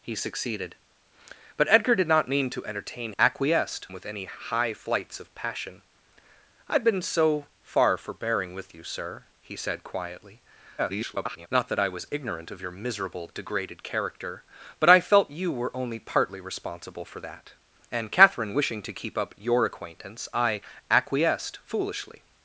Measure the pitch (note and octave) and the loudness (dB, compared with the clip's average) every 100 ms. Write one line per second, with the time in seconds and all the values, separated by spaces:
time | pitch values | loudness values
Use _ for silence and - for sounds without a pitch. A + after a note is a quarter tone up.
0 | - A2 - - B2 G#2+ F2+ - _ _ | -6 -6 -6 -4 -6 -4 -6 -10 _ _
1 | _ _ - - - - D3 A3 A3 G#3 | _ _ -20 -20 -18 -2 6 6 6 2
2 | D#3+ D#3+ - C#3 C3 B2+ - G#2 - - | 4 4 4 0 0 -4 -6 -8 -8 -10
3 | A#2 G2+ B2 - C#3 D#3+ G2+ - - F#2+ | -8 2 2 4 2 2 0 -6 -10 -10
4 | G#2+ G#2+ F#2 - - A#2 A#2+ A2 - A2+ | -8 -8 -8 -10 -4 0 0 -2 -2 -2
5 | F#2 - - - A#2 - - F#2 _ _ | -2 -12 -14 -6 -6 -6 -10 -12 _ _
6 | _ _ _ - _ _ - B3 A3+ G3 | _ _ _ -20 _ _ 0 2 4 2
7 | - E3+ D#3+ D3+ C#3+ _ - C#3+ A#2+ F#2 | -2 2 4 2 -4 _ -2 4 4 4
8 | - G2 A2+ A2 F#2 F#2 - E2 E2 - | -4 -6 0 0 -2 -6 -10 -14 -10 -8
9 | F2 A#2 _ _ - G2+ - F2 - F#2 | -8 -10 _ _ -14 -8 -6 -6 -6 -6
10 | F2+ F2+ G2 G#2 _ - - - G#2 G2+ | -6 -10 -16 -20 _ -20 -16 -4 -2 -2
11 | A2+ F#2+ F#2 - E2+ B2+ - G2+ G2 F2+ | -4 -4 -6 -10 -2 0 0 0 0 -2
12 | - D3 C3 E2+ E2+ F#2 F#2 F2+ A#2+ G#2 | -6 -6 -4 -6 -8 -8 -8 -6 -6 -4
13 | F#2+ F2+ E2+ - F#2 G2+ F#2+ F2 - A2+ | -4 -6 -8 -10 -4 -4 -4 -10 -6 -4
14 | G2 - F2+ F#2 _ - - - D#3 F3+ | -4 -6 -10 -10 _ -20 -20 2 8 8
15 | - G3+ - D3+ F3+ C3 A#2+ B2+ B2+ A2+ | 8 6 6 -4 -2 -2 -2 -2 -4 -6
16 | - C#3+ B2 F#2+ F#2 - F#2+ F2 - F2 | 0 0 0 -4 -10 -8 -8 -8 -10 -10
17 | E2+ F#2 E2+ E2 - - _ _ _ A#2+ | -10 -10 -12 -14 -18 -20 _ _ _ -6
18 | A2 - F#3+ - G#2+ A2+ C#3+ A2 G2+ G2 | -2 6 6 6 -2 0 0 -4 -8 -8
19 | A2 A2 G2+ - A2 A#2+ G#2+ - E2+ E2 | -6 -4 -4 -4 0 2 2 -2 -12 -12
20 | G2+ A2+ - A#2+ A#2+ G#2+ - - _ A#2+ | -14 -12 -6 0 0 0 -8 -20 _ 4
21 | - C#3 D#3+ G#2 - - - A3 B2 - | 6 2 2 2 -4 -12 -4 -2 0 -4
22 | - - _ _ | -10 -16 _ _